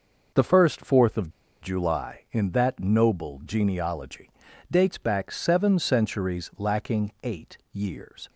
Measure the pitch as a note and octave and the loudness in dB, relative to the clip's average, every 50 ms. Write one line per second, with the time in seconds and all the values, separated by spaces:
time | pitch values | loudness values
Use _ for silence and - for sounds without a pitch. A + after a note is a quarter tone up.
0 | _ _ _ _ _ _ _ - B2+ - - F#3 F3+ D3 - - - - C#3 C3 | _ _ _ _ _ _ _ 0 2 4 4 4 4 4 0 -4 -4 2 4 4
1 | A#2+ A2 - A2+ F#2 D#2+ - _ _ _ _ _ - F#2+ F#2 F#2 F2 E2+ D#2+ D2 | 4 4 2 -2 -6 -6 -10 _ _ _ _ _ -6 -4 -4 -2 0 0 -2 -2
2 | - - B2 - _ _ - A2+ G2+ F#2+ E2+ B2 B2 C3 - - F#2 F#2+ G#2+ A2 | -4 -8 -14 -18 _ _ -2 -2 -2 0 0 0 0 0 -2 -2 0 2 4 4
3 | A#2 A#2 G#2 E2 D#2+ D2+ C#2+ C2+ D2 E2 G#2+ A2 G#2 G2+ F#2 F2+ E2+ F2 E2+ D2+ | 4 4 2 0 -6 -10 -10 -12 -10 -4 -2 0 0 0 0 -2 -4 -4 -4 -6
4 | C#2 C#2+ - - D#2 _ _ _ - - - - - _ - F3+ F#3+ F#3+ - - | -10 -14 -16 -20 -20 _ _ _ -20 -20 -20 -20 -12 _ 2 2 2 2 -2 -4
5 | _ A#2 G#2 G2 F#2+ - - - - - E3+ F3+ - - G3 F3 - - C3 A#2+ | _ -2 0 0 -2 -6 -12 -6 0 0 0 2 2 2 2 2 2 2 2 2
6 | G#2+ - - G#2+ F#2 F#2 F2+ F2 E2+ - - - G#2 G#2 G#2 G#2+ _ - A2+ G#2+ | 2 0 -2 -4 -2 -2 -2 -4 -6 -10 -10 -4 -2 -2 -2 -2 _ -2 -2 -2
7 | G#2+ G2+ _ _ - B2 G2+ D#2+ D2+ _ - _ _ _ - G2+ G#2 G2 D2+ A#2 | -2 -4 _ _ -8 -8 -6 -8 -10 _ -20 _ _ _ -6 -4 -4 -4 -4 -8
8 | - - - - - - _ | -12 -16 -18 -20 -20 -18 _